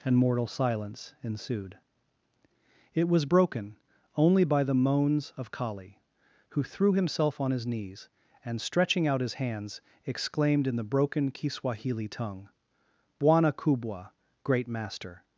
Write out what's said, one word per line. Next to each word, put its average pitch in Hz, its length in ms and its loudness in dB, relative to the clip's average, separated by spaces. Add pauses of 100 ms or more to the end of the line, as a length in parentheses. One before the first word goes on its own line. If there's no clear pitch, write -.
And 127 140 4
mortal 123 300 2
silence 110 640 -4 (100)
ensued. 107 540 -6 (1160)
It 170 140 0
was 170 180 2
broken 139 520 2 (400)
only 180 280 6
by 143 200 2
the 135 120 0
moans 143 640 2
of 123 140 -10
Kali, 101 480 -8 (500)
who 143 140 -2
threw 196 300 2
himself 165 460 0
on 135 120 0
his 120 160 -2
knees 104 420 -8 (340)
and, 117 180 -6
stretching 175 460 0
out 135 140 2
his 120 140 -2
hands, 107 460 -6 (240)
exclaimed 147 600 0
in 120 100 -2
the 113 80 -4
broken 139 460 0
Kiswahili 120 760 -4
tongue: 101 400 -8 (720)
"Bwana 160 320 6
kubwa! 113 600 -2 (340)
(Great 123 240 0
master!) 104 540 -8 (160)